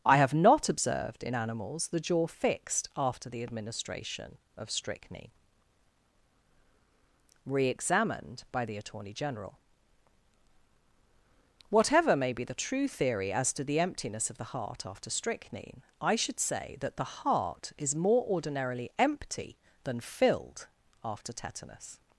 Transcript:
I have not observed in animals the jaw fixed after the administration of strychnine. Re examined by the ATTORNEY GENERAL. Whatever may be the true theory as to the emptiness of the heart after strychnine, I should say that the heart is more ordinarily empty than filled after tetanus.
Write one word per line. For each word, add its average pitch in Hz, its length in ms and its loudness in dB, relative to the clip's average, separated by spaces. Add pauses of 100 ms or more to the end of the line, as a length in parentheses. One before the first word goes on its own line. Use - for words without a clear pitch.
I 135 140 10
have 139 160 6
not 208 340 8
observed - 560 -2
in 120 120 -4
animals 113 560 -4
the 170 80 0
jaw 165 260 2
fixed - 720 -2
after 131 320 -2
the 120 140 -6
administration - 920 -8 (200)
of - 140 -10
strychnine. - 580 -8 (2250)
Re 135 220 2
examined 151 840 -2
by 123 120 -2
the 110 140 -6
ATTORNEY 104 340 -10
GENERAL. 110 460 -6 (2000)
Whatever 233 460 6
may 131 160 2
be 120 120 -4
the 127 100 -8
true 269 340 0
theory 104 440 0
as 127 220 2
to 143 100 -4
the 147 160 2
emptiness 117 500 -2
of 107 80 -10
the 117 140 -8
heart - 340 -6
after 98 240 -10
strychnine, - 720 -6 (180)
I 185 160 2
should - 240 -2
say - 400 -4
that - 160 -4
the - 300 -6
heart 120 520 0
is 147 180 -2
more 202 280 4
ordinarily 135 760 -2
empty - 600 0 (260)
than 123 160 -4
filled 110 680 0 (360)
after 113 300 -8
tetanus. - 680 -14 (180)